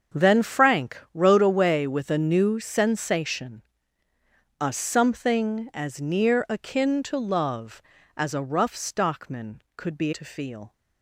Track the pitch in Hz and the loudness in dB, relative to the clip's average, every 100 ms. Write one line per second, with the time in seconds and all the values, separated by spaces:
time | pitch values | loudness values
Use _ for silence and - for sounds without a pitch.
0 | _ 147 185 220 220 - 269 196 123 - | _ 2 6 6 2 4 4 4 -2 -12
1 | _ 160 185 202 202 190 180 151 143 139 | _ 2 6 6 4 4 2 2 0 -4
2 | 139 151 156 175 202 220 - - 220 220 | -2 0 2 2 2 -2 -4 0 0 0
3 | - 175 151 - 127 110 _ _ _ _ | -2 -2 -2 -8 -10 -16 _ _ _ _
4 | _ _ _ _ _ _ 143 - - 240 | _ _ _ _ _ _ -4 -4 0 2
5 | 247 233 247 226 220 220 226 - 147 139 | 2 2 0 0 -2 -6 -8 -8 -8 -6
6 | 143 180 226 240 - 214 - 269 269 277 | -4 0 2 2 -2 -8 -4 -2 0 0
7 | 269 285 214 185 147 120 113 - _ _ | -2 -4 -2 0 0 -4 -10 -18 _ _
8 | _ - 151 143 135 156 226 - - - | _ -6 -4 -4 -2 0 0 -2 -8 -2
9 | 180 147 - 127 110 110 _ - 175 151 | -2 -2 -10 -10 -10 -14 _ -10 -10 -4
10 | 151 156 151 - 139 113 104 _ _ _ | -6 -6 -12 -10 -10 -10 -16 _ _ _